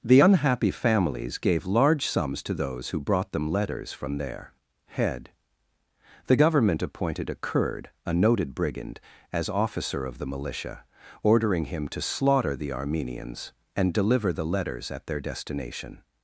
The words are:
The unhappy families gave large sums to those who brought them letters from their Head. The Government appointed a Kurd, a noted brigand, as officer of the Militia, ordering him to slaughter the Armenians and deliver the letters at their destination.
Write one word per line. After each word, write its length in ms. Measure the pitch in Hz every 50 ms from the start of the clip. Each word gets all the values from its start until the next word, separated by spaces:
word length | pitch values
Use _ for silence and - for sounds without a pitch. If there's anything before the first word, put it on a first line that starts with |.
| -
The 160 | 110 127
unhappy 540 | 131 156 196 202 151 131 139 127 - 120 95
families 680 | - - - 117 110 104 92 76 64 60 58 62 - -
gave 280 | - 104 87 80 78
large 400 | 92 98 113 131 147 160 143 -
sums 340 | - - 110 78 67 67 - -
to 100 | - 95
those 360 | 82 73 67 64 62 62 -
who 100 | - 78
brought 320 | 71 - 101 90 - _
them 180 | - 80 76 76
letters 420 | 85 101 104 85 67 55 55 -
from 260 | - - - 67 71 71
their 340 | 73 65 57 50 - - _ _ _ _ _ _ _
Head. 440 | _ - - 120 90 65 64 64 - _ _ _ _ _ _ _ _ _ _ _ _ _ _ _ - - - _
The 100 | - 135
Government 480 | 120 147 165 160 147 117 101 82 73
appointed 480 | 90 78 - - 92 82 80 - 76 -
a 40 | 73
Kurd, 540 | - - - - 147 95 65 53 52 - - _ _ _
a 80 | 87
noted 420 | 85 85 98 113 120 101 85 69 67
brigand, 460 | 90 87 76 67 62 57 57 58 - - - - - _ _
as 160 | - 85 82 -
officer 560 | 92 98 110 113 - - 71 - - 73 65
of 140 | 65 62 65
the 80 | 73
Militia, 580 | 65 69 67 71 71 67 - - 62 53 - - _ _ _ - - - -
ordering 440 | - 107 110 117 113 107 95 85 78
him 220 | 69 85 78 76 73
to 140 | - -
slaughter 520 | - - - - 135 139 139 135 107 78 69
the 200 | 69 76 69 65
Armenians 800 | 64 71 71 78 80 69 62 60 57 57 58 58 - - - _ _ _ _ _
and 200 | - 95 92 85
deliver 400 | 110 98 107 123 123 104 95 80
the 120 | 92 80
letters 440 | 82 92 98 87 76 62 58 - -
at 160 | 73 65 _
their 160 | - 76 73
destination. 800 | 67 67 65 - - - 71 71 65 58 58 - - 58 50 50 _ _ _ _